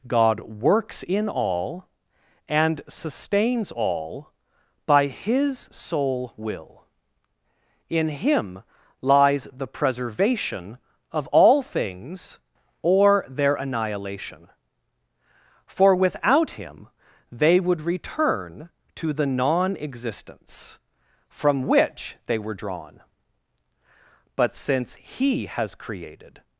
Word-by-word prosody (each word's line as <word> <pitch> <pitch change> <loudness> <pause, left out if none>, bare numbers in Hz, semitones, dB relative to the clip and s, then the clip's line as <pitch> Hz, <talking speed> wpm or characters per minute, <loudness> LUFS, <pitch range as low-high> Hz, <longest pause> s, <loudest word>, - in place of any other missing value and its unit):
God 115 -2 +3
works 150 - 0
in 205 +4 -1
all 165 - -3 0.6
and 155 0 +2
sustains 210 - -2
all 85 -8 -4 0.6
by 145 -1 +5
his 260 - -2
sole 130 -6 -3
will; 110 0 -9 1.0
in 160 -1 +1
Him 145 - -1 0.4
lies 140 0 +5
the 135 +1 -7
preservation 125 - -2 0.3
of 155 -4 -3
all 275 +2 +7
things 130 - -7 0.4
or 200 +3 +5
their 140 +2 +1
annihilation, 105 -7 -5 1.2
for 195 0 +5
without 200 - +3
Him - - -14 0.4
they 155 +9 +5
would 180 -3 0
return 170 - -2 0.2
to 160 -2 -3
the 150 0 -1
non 155 +9 +1
existence, 120 -7 -10 0.5
from 140 -3 0
which - - +1
they 115 - 0
were 110 0 -6
drawn. 90 -6 -9 1.3
But - - +2
since 130 -3 -2
He 270 0 -2
has - - -4
created - - -13
145 Hz, 95 wpm, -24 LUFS, 115-185 Hz, 1.3 s, all